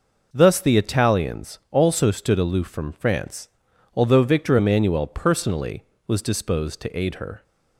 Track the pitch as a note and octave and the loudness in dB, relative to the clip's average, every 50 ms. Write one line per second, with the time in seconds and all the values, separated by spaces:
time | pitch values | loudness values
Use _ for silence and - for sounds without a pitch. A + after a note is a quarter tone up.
0 | _ _ _ _ _ _ - B2 E3 F#3 F3+ - - D3 A#2+ G#2+ G2+ - - C3 | _ _ _ _ _ _ 2 6 6 6 6 4 0 2 2 2 2 0 0 0
1 | A#2+ A#2 G#2+ F#2+ D#2+ C2 A#1 G#1 G#1 - - _ _ _ - C3 D#3+ E3+ D#3+ - | 2 2 2 0 0 -4 -8 -10 -14 -16 -20 _ _ _ 0 2 2 2 2 2
2 | C#3+ A2 F#2+ - _ - G#2+ F2+ F2+ F2 F2+ F#2 E2+ - - G2 D#2 D2+ D#2 _ | 0 0 0 0 _ -2 0 0 0 -2 -2 -2 -4 -4 -8 -10 -10 -10 -10 _
3 | - A#2+ F#2+ B1+ - - - - - _ _ _ _ _ _ _ _ _ _ - | -4 -2 -2 -2 -6 -10 -16 -18 -18 _ _ _ _ _ _ _ _ _ _ -2
4 | A#2+ A#2 C3 C3 B2+ A#2+ D#3 D3+ - - C#3 A#2 G2+ G2+ G#2 G#2+ G#2+ G2 E2+ D#2 | 2 4 4 4 4 4 0 0 2 2 2 2 4 4 2 2 2 2 0 0
5 | D2 - - - - E3+ E3+ - - - F2+ D2+ C#2 A#1 G1+ - _ _ _ _ | -2 -4 -8 -4 -2 -2 -2 0 -2 -4 -4 -4 -6 -8 -10 -12 _ _ _ _
6 | _ - A2+ G#2 - - G#2 - - - F#2 D#2 D#2 D2+ - _ - - - - | _ -4 -4 -4 -2 -4 -6 -6 -4 -4 -2 -2 -2 -6 -8 _ -12 -10 -6 -4
7 | F#2 F#2 - - - G1+ - - _ _ _ _ _ _ _ | -6 -6 -6 -8 -12 -14 -14 -16 _ _ _ _ _ _ _